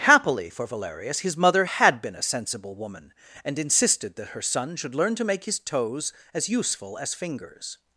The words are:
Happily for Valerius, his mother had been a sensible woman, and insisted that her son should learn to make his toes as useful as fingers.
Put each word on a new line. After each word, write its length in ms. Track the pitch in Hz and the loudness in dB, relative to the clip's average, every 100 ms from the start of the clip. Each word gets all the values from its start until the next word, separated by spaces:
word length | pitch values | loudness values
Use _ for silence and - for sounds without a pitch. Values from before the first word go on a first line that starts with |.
Happily 440 | - 294 196 123 85 | 8 6 6 -2 -6
for 160 | - | -8
Valerius, 540 | 120 110 92 78 110 143 | -8 -6 -8 -8 -8 -4
his 180 | 190 156 | -4 6
mother 280 | 180 185 | 6 6
had 380 | 180 - 220 123 | 0 6 6 6
been 140 | 110 | -8
a 80 | 90 | -6
sensible 540 | - 131 107 110 98 98 | -4 -4 -6 -8 -8 -10
woman, 340 | 107 90 73 _ - - | -10 -10 -18 _ -20 -10
and 140 | - 143 | -6 -4
insisted 560 | 151 - 240 - 104 | 2 4 4 2 -2
that 140 | - 104 | -10 -12
her 140 | 113 | -6
son 340 | - 135 131 175 | -2 -2 -4 -8
should 180 | 143 | -6
learn 220 | 135 196 226 | 0 0 0
to 80 | |
make 180 | 220 196 | -2 -2
his 160 | 220 - | -2 -6
toes 540 | - 143 113 135 - - - | -2 -2 -2 -4 -6 -10 -8
as 160 | - 170 | -6 -2
useful 480 | 240 - - 98 101 | 0 0 -4 -8 -8
as 160 | 139 | -8
fingers. 640 | - 175 131 - - - - _ | -6 -6 -6 -10 -14 -14 -14 _